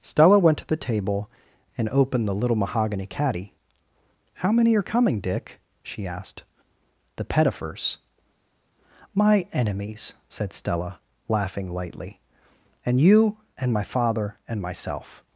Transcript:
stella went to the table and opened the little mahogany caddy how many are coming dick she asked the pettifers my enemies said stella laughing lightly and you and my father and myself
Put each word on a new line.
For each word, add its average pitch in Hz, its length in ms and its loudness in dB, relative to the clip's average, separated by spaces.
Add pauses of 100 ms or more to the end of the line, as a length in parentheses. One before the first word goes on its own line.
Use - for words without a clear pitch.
stella 185 360 4
went 165 200 4
to - 80 -16
the - 100 0
table 101 520 -2 (480)
and 113 120 0
opened 135 380 2
the 98 80 0
little 117 220 0
mahogany 101 480 -2
caddy 98 480 -4 (800)
how 190 160 0
many 233 240 4
are 202 80 2
coming 208 360 0
dick 95 400 -4 (220)
she - 240 -8
asked 90 380 -10 (720)
the 104 80 -4
pettifers - 760 -2 (1160)
my 208 400 2
enemies 104 600 -2 (160)
said - 240 -4
stella 90 480 -4 (280)
laughing 98 400 -2
lightly 90 520 -8 (640)
and 123 160 2
you 214 380 6 (200)
and 123 140 -2
my 107 100 0
father 110 640 -2
and 101 160 -4
myself 87 640 -6 (100)